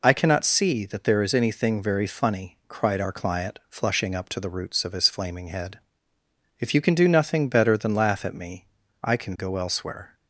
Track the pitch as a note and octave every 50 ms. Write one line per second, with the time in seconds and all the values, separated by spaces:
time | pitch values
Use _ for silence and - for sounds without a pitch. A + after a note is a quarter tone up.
0 | - B2+ C3+ - - D#3+ D3+ C#3+ - - - - G3+ F#3 C#3 A2 G2+ F#2+ - G2+
1 | _ - G#2+ G#2 G#2 F#2+ - B2+ A#2+ A2+ G#2+ - - A2+ A2 G#2 F#2+ G#2+ G2 G2
2 | G#2 G2 - - - A#2 G2+ F#2+ F#2+ - _ _ _ _ - - - G#2+ G2+ F#2+
3 | G2 F#2+ - - - F#2+ F2 F2 F2+ G#2 - - _ _ - - - G#2 - -
4 | G#2+ F#2+ F#2 F#2 F2+ _ - A2 F#2+ F#2 F2 F#2 F2+ - - - - F2+ G2 F#2
5 | - - - - F#2+ F2+ F2 F2+ F2+ E2+ F2 F#2+ F2 F#2 G2 - _ _ _ _
6 | _ _ _ _ _ _ _ _ _ _ _ _ B2 - - D3 - F#3 E3+ E3
7 | F3+ F3+ E3+ D#3+ D3 - - D#3 D3 B2+ - A#2 A2 A#2 A2 G#2+ - A2 G#2 G#2+
8 | A2 G#2+ G2+ - - F#2+ - - F2+ F2 F2+ F2+ _ _ _ _ _ _ _ _
9 | - A2+ A#2+ A#2+ - G#2+ F2+ - F#2+ F#2+ F#2+ F#2+ F2+ F2 - - - D#2+ D2+ -
10 | - - _ _ _